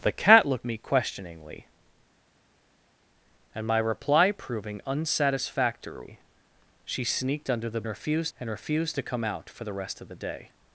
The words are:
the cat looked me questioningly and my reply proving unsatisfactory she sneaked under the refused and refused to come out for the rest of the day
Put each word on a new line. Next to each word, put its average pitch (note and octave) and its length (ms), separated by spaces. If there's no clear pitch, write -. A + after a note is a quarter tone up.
the G#2+ 100
cat G#3 360
looked C3 200
me A#2 100
questioningly E2+ 880
and A2 140
my A2+ 100
reply D3 540
proving G#2 540
unsatisfactory C3+ 1300
she - 180
sneaked C3+ 460
under A#2 180
the A2+ 180
refused D3+ 520
and A#2 100
refused D3+ 460
to C3+ 80
come A#2 200
out F#2+ 280
for - 140
the G#2+ 80
rest F#2+ 280
of F#2 80
the F#2 60
day E2+ 340